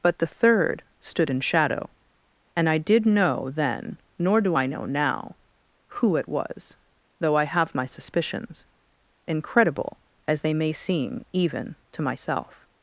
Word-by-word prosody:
But 175 0 +3
the 165 - +1
third 225 0 +3 0.2
stood 165 -3 -1
in 130 -1 -1
shadow, - - +2 0.7
and 165 -1 +3
I 155 0 +4
did 215 +8 +4
know 195 -10 +3
then, 155 - -3 0.2
nor 195 +6 +4
do 190 -5 +1
I 135 -4 +3
know 135 +3 -5
now, 145 0 -1 0.5
who - - +1
it - - -1
was, - - -6 0.4
though 155 -2 +2
I 150 - +5
have 165 +2 0
my 130 -1 0
suspicions, 130 - -5 0.6
incredible 225 - +1 0.3
as 150 -1 +1
they 155 0 0
may 155 0 +1
seem 160 -3 -3
even 180 -3 -1 0.2
to - - -8
myself. - - -4
160 Hz, 150 wpm, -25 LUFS, 150-185 Hz, 0.7 s, I